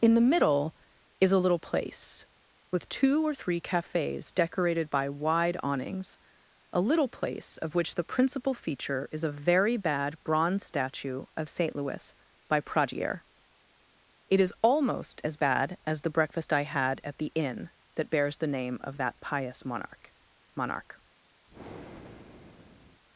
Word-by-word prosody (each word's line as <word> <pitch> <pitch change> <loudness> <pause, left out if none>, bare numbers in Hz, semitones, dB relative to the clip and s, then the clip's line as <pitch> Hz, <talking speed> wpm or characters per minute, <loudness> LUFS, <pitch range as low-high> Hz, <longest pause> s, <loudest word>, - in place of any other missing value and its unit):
In 230 0 +8
the 235 +1 +7
middle 155 - +4 0.5
is 190 0 +6
a 195 - +7
little 180 -2 +4
place, - - -4 0.5
with 180 -1 -2
two 280 +4 +4
or 305 -1 0
three 180 -11 -2
cafes 170 - -2
decorated 170 -2 +1
by 140 -1 +1
wide 160 +5 +1
awnings, 140 +8 -3 0.5
a - - +2
little 280 - +3
place - - -5
of 160 0 -6
which 170 -2 +1
the 175 - -1
principal 265 +3 +1
feature 140 - -4
is 155 +1 -3
a 155 - 0
very 175 +10 +4
bad 150 -8 0
bronze 165 +5 +2
statue 135 -1 -3
of 155 -1 -4
Saint 170 -3 -1
Louis 140 -1 -6 0.3
by - - +3
Pradier. - - -1 1.1
It 195 - +6
is 190 0 +4
almost 260 +3 +3
as 150 0 -2
bad 140 +3 +2
as 155 -1 -2
the 165 - -1
breakfast 160 0 +1
I 145 - +5
had 135 -3 0
at 145 -1 -8
the 155 - -4
inn 160 +1 -3 0.2
that 155 - -3
bears 145 -2 +2
the 155 -3 -1
name 125 -2 -3
of 140 +1 -8
that 125 -3 -2
pious 130 -3 -4
monarch 120 -4 -8 0.4
monarch. - - -5
160 Hz, 150 wpm, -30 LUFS, 145-185 Hz, 1.1 s, In